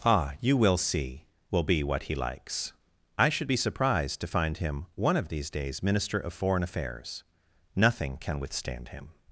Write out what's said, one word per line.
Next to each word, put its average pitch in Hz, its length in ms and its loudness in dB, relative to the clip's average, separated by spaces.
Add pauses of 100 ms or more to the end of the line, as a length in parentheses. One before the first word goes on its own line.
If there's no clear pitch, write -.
"Ah, 85 360 4
you 131 180 4
will 101 200 6
see, 67 480 -4 (260)
will 87 120 2
be 78 200 2
what 71 200 -2
he 78 120 -4
likes. - 580 -6 (440)
I 131 120 4
should 143 200 -4
be 131 100 2
surprised 104 640 0
to 90 60 -2
find 80 320 0
him 76 280 -2 (100)
one 139 200 2
of 95 140 -2
these 73 200 -4
days 69 320 -4
Minister 101 380 2
of - 140 -6
Foreign 95 280 0
Affairs. 64 640 -6 (520)
Nothing 85 420 4
can 73 220 -4
withstand 62 500 -8
him." 71 200 -14 (220)